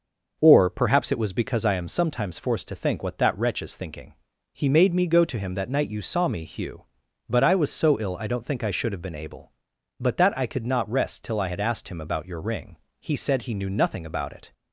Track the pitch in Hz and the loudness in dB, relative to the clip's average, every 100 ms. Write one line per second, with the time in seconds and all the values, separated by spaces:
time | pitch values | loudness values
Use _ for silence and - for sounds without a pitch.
0 | _ _ _ _ 156 127 92 - 113 139 | _ _ _ _ 8 10 8 2 2 2
1 | - 127 104 95 110 117 104 92 87 - | 2 -2 -2 -2 -2 0 2 0 -2 0
2 | 165 - 95 - 131 113 - 98 156 98 | 0 -2 -6 -4 -2 -4 -4 -4 -4 -2
3 | 92 - 113 92 117 - 78 - 85 73 | -4 0 0 2 -2 -2 -6 -6 -8 -10
4 | - - _ _ _ - 143 151 185 175 | -16 -20 _ _ _ -2 2 6 6 4
5 | 175 170 170 107 95 92 95 143 143 107 | 4 4 2 0 -4 -2 -2 -2 -2 -4
6 | - 170 175 92 80 - 80 - _ _ | -2 0 0 -2 -6 -6 -6 -8 _ _
7 | _ _ - 123 139 190 151 - 156 117 | _ _ -2 2 2 2 2 2 2 2
8 | 101 92 107 123 - 131 110 - 120 95 | 0 -2 -4 -4 -4 -2 -2 -2 -2 -4
9 | 90 78 76 69 69 _ _ _ _ _ | -6 -8 -8 -12 -18 _ _ _ _ _
10 | 123 - 185 165 131 123 113 127 104 127 | -4 2 2 2 -4 -4 -2 -2 0 -2
11 | 110 - - 107 92 90 107 120 - 87 | 0 -4 -4 -2 -2 -2 -2 -2 -4 -8
12 | 78 82 78 85 95 98 - - _ _ | -4 -4 -4 -6 -4 -4 -8 -20 _ _
13 | - 143 - 135 123 101 98 101 170 90 | -4 0 2 0 -2 -4 -2 0 -2 -2
14 | 80 80 71 - - _ _ | -6 -6 -6 -10 -20 _ _